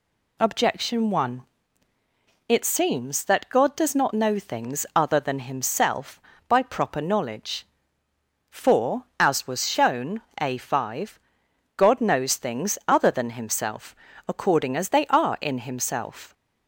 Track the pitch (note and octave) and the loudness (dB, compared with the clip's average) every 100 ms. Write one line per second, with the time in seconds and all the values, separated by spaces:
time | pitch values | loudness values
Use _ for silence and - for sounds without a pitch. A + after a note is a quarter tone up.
0 | _ _ _ _ A3 - A#3 - - A#3 | _ _ _ _ 0 2 0 0 -4 -2
1 | A3 F3+ B2+ B2 - _ _ _ _ _ | 0 0 -2 -6 -14 _ _ _ _ _
2 | _ _ _ _ - A#3 - - F4+ D#3+ | _ _ _ _ 0 0 0 0 0 0
3 | B2+ C#3+ - G3 - B3 - - D#4 C#4 | -4 -6 0 0 2 2 2 2 0 2
4 | C4 A3 A3 G#3 - A#2 A#2 C#3+ - E3 | 0 0 0 -2 -6 -8 -6 -8 0 0
5 | D3+ D3+ C#3 C3+ B2+ C3 B2 - A3+ - | 4 2 0 -6 -6 -6 -6 0 0 0
6 | - - _ _ _ B3 B3+ - C#3+ D3+ | -8 -20 _ _ _ 2 2 -4 -2 -2
7 | D#3 G#3 C3+ A2 - - _ _ _ _ | -2 -2 -2 -8 -10 -10 _ _ _ _
8 | _ _ _ _ _ - C4 E3 A#2+ A3+ | _ _ _ _ _ -2 4 4 2 -4
9 | - _ E3 - - B2+ - - C4+ B2 | -10 _ 2 2 -4 -6 -4 2 2 2
10 | C3 A3 _ - C#3+ B2+ - D3 A2 B2 | -6 -8 _ -6 -4 -4 -2 -2 -2 -8
11 | G#3 _ _ _ _ _ _ - G3 B3+ | -10 _ _ _ _ _ _ 4 4 4
12 | G#3+ C#3+ C3+ - B2+ A#2 G3 - - D4+ | 2 2 2 -4 -4 -4 -4 -4 2 4
13 | F#3+ C3+ A#2+ A#2 A2 - A2 A2 - _ | 4 0 -6 -6 -6 -4 -4 -6 -16 _
14 | - - - - - D#3+ C3+ C3+ F#3 C#4 | -20 -14 -10 -2 2 2 2 -4 2 0
15 | D4 C#4+ C4 A2+ D3+ C3 A#2+ B2+ - C3 | 4 2 2 -2 -4 -6 -6 -6 -4 -4
16 | G#2 - - _ _ _ | -6 -14 -20 _ _ _